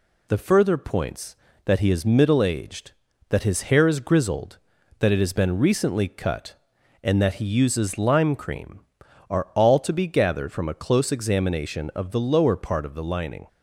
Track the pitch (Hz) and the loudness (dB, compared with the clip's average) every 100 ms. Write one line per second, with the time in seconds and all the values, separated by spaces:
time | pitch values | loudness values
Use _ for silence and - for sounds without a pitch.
0 | _ _ _ 107 - 190 202 160 - 92 | _ _ _ -4 2 2 4 0 -2 -4
1 | 69 - - _ _ _ - 95 98 87 | -4 -8 -18 _ _ _ -2 2 2 2
2 | 110 120 147 147 98 76 52 - - _ | 2 4 4 4 2 -2 -8 -16 -18 _
3 | _ _ _ 101 107 90 - 139 160 147 | _ _ _ 0 0 -4 2 2 4 0
4 | - 165 117 73 104 - _ _ _ _ | 2 2 2 -6 -8 -20 _ _ _ _
5 | 107 98 95 95 92 90 160 214 151 95 | 0 2 0 0 0 2 0 0 -2 -2
6 | 98 - 95 57 - _ _ _ _ _ | -2 -4 -6 -6 -12 _ _ _ _ _
7 | 110 98 101 - 104 113 131 120 101 - | 0 2 2 0 -2 2 2 0 -2 -2
8 | 107 147 160 139 - 67 - - _ _ | 0 2 2 -2 -6 -10 -12 -20 _ _
9 | _ _ _ 92 - - 113 135 - 160 | _ _ _ -4 -2 2 4 4 0 -4
10 | 180 156 95 73 69 - 82 73 - 123 | -2 0 0 0 -6 -6 -6 -8 0 0
11 | 135 127 110 98 92 82 73 - 76 - | 0 -4 0 0 0 -2 -6 -8 -8 -8
12 | 92 117 120 156 151 90 - 82 73 73 | -6 -4 0 2 2 0 -4 -6 -6 -8
13 | 80 90 80 50 - _ | -6 -4 -6 -10 -18 _